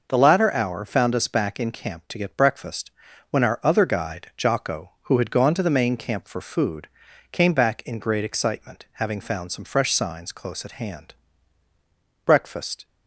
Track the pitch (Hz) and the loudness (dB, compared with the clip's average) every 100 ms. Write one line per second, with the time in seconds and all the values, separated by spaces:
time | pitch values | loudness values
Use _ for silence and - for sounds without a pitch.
0 | _ 123 139 185 220 131 98 90 107 135 | _ 6 6 6 2 0 -4 -6 -2 2
1 | 123 120 - 117 101 - 113 - 113 85 | 2 0 -2 -2 -2 -4 -8 -6 -10 -10
2 | _ 104 101 - 139 - 87 - - _ | _ -10 -10 2 2 2 -12 -12 -14 _
3 | - - _ 143 117 117 139 175 156 95 | -20 -20 _ 0 2 2 2 2 2 0
4 | 80 82 - - 120 117 - 80 92 _ | -4 -10 -16 -2 0 0 -4 -10 -10 _
5 | - 123 117 127 135 170 175 143 120 123 | 0 0 2 2 2 2 0 2 0 -2
6 | - 104 - 92 - - 123 78 - _ | -4 -6 -6 -12 -6 -4 -2 -4 -14 _
7 | - - _ - 175 147 113 107 - 113 | -20 -20 _ 0 2 4 2 0 -10 -6
8 | 113 107 104 - 113 107 - - - - | -2 -2 -2 -4 -4 -4 -12 -20 -20 -6
9 | 107 104 - 98 87 - 101 135 135 - | -4 -4 -4 -6 -6 -10 -2 0 0 -2
10 | 92 82 87 - 92 90 - - 110 80 | -4 -8 -14 -12 -12 -10 -14 -10 -10 -10
11 | 76 _ _ _ _ _ _ _ _ _ | -16 _ _ _ _ _ _ _ _ _
12 | _ _ - 147 - 87 - - - _ | _ _ 4 4 2 -12 -10 -14 -16 _